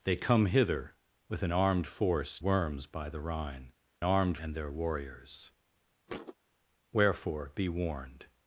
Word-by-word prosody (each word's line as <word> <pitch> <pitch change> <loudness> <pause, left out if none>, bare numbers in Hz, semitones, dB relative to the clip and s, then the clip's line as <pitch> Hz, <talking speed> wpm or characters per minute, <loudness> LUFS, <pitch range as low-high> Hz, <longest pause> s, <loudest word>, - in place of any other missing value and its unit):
They 95 - +2
come 110 +1 +5
hither 115 +1 +2 0.3
with - - -4
an - - 0
armed 90 -1 +3
force - - -1
Worms 85 -7 0
by 75 0 -8
the 75 - -8
Rhine, 70 -6 -6 0.3
armed 90 -1 +3
and 80 -1 -7
their 75 -2 -5
warriors. 70 -5 -6 1.4
Wherefore 80 -8 +2
be 95 - 0
warned. 80 -7 -5
80 Hz, 130 wpm, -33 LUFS, 75-95 Hz, 1.4 s, come